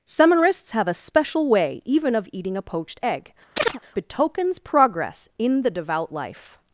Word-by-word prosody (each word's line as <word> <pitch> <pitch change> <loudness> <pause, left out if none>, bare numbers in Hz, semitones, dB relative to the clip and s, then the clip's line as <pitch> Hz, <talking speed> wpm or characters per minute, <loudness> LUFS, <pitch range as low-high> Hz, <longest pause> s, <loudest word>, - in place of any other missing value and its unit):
Seminarists 340 +3 +5
have 215 -4 -1
a 175 - 0
special 310 - +2
way, 210 -8 +1
even 270 -2 +1
of 215 -5 -2
eating 190 +1 -7
a - - -5
poached 165 -4 -9
egg, - - -4 0.6
betokens 360 +5 -2
progress 265 - +1
in 260 +4 +1
the 245 -3 0
devout 160 -2 -5
life. 150 -2 -11
245 Hz, 150 wpm, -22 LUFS, -, 0.6 s, Seminarists